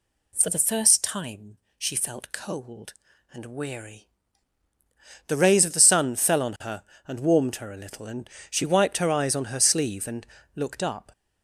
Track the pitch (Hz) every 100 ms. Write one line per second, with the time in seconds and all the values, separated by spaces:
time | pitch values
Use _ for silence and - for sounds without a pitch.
0 | _ _ _ - 196 165 - 226 214 -
1 | - 202 139 104 104 110 _ _ - 135
2 | - 127 - - - 165 120 113 110 -
3 | _ _ _ 123 117 127 143 120 107 107
4 | _ _ _ _ _ _ _ _ _ _
5 | - - - 143 185 196 180 156 - 180
6 | 139 117 - 160 123 110 117 104 _ -
7 | - 123 147 165 131 - 110 98 98 -
8 | 110 120 117 - - - 151 185 202 -
9 | 175 151 139 143 120 131 - 165 135 98
10 | 117 117 - - _ - 139 - 180 104
11 | - _ _ _